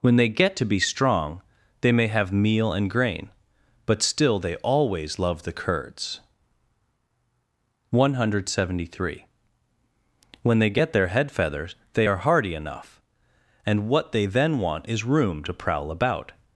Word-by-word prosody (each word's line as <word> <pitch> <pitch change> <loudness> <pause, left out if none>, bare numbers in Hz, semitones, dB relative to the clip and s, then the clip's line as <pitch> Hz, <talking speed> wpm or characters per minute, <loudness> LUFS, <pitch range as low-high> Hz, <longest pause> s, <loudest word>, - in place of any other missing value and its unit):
When 125 -1 +6
they 120 -1 +6
get 190 - +3
to - - -1
be 100 -2 0
strong, 90 - +1 0.4
they 125 - +5
may 115 -1 +4
have 105 -3 0
meal 110 +2 +2
and 100 0 -1
grain, 115 -8 -1 0.6
but - - +1
still - - +3
they - - -4
always 95 - 0
love 90 -3 -2
the - - -6
curds. - - -5 1.7
One 135 +3 +4
hundred 105 -6 -1
seventy 90 -3 -2
three. - - -7 1.2
When 115 -2 +3
they 110 -1 +4
get 160 +9 +1
their 95 -1 +4
head 135 +8 0
feathers - - -3 0.2
they 110 -2 +3
are 100 -2 +2
hardy 150 - +2
enough; 75 -2 -11 0.6
and 105 +1 0
what 150 +4 +1
they 105 -3 +1
then 135 +8 +2
want 80 -6 -4
is 115 -1 -2
room 115 - +1
to - - -5
prowl 75 +1 -4
about. 80 +1 -2
110 Hz, 155 wpm, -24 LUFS, 95-125 Hz, 1.7 s, When